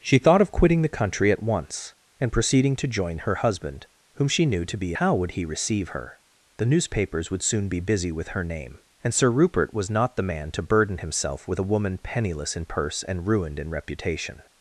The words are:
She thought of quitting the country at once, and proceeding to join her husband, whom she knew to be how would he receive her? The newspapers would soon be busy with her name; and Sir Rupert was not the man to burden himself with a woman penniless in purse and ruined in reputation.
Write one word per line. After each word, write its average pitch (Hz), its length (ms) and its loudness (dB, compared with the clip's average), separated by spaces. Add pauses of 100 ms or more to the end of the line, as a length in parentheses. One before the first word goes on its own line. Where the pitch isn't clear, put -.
She - 140 4
thought 170 240 6
of 196 100 4
quitting 170 300 4
the 156 180 -2
country 101 320 2
at 98 120 0
once, 104 500 -4 (260)
and 117 120 0
proceeding 135 460 4
to - 100 -4
join 90 320 -2
her 98 160 -2
husband, 82 500 -2 (300)
whom 143 120 0
she 160 200 2
knew 90 180 0
to 107 120 -6
be 90 160 -4
how 175 220 2
would 90 180 0
he 90 120 -2
receive 85 460 -2
her? - 320 -12 (360)
The 113 140 0
newspapers 104 580 0
would 92 140 -4
soon 101 240 0
be 90 140 -2
busy 92 320 -2
with 78 160 -6
her 92 160 -4
name; 76 340 -10 (240)
and 113 100 0
Sir 131 160 4
Rupert 123 440 4
was 104 180 -2
not 110 240 0
the 95 80 0
man 80 300 -4
to 98 100 -4
burden 104 360 2
himself 73 500 -6
with 95 100 -2
a 98 80 0
woman 101 300 0
penniless 85 580 -4
in 82 100 -6
purse - 380 -4
and 90 240 -4
ruined 85 320 0
in 78 120 -8
reputation. 78 720 -6 (180)